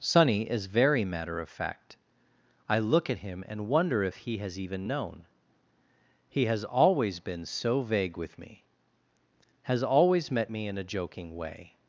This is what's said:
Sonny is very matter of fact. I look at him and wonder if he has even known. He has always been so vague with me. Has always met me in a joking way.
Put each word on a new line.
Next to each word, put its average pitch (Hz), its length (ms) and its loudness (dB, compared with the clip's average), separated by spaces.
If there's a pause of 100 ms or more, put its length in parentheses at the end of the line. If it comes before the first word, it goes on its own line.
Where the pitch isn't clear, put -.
Sonny 120 460 4
is 107 160 -2
very 120 400 4
matter 82 340 -4
of 82 80 -6
fact. - 480 -8 (720)
I 110 120 2
look 117 280 2
at 104 120 -4
him 95 280 -10
and 107 200 -8
wonder 139 360 2
if 92 120 -2
he 113 240 -6
has 95 180 -8
even 95 320 -6
known. 104 380 -6 (1040)
He 135 160 2
has 107 180 0
always 127 560 2
been 87 260 -6
so 123 360 -2
vague 101 360 0
with 82 220 -8
me. - 240 -18 (1000)
Has 123 180 0
always 156 480 4
met 117 220 0
me 107 180 -4
in 98 100 -4
a 98 60 -4
joking 90 540 -6
way. 85 380 -10 (140)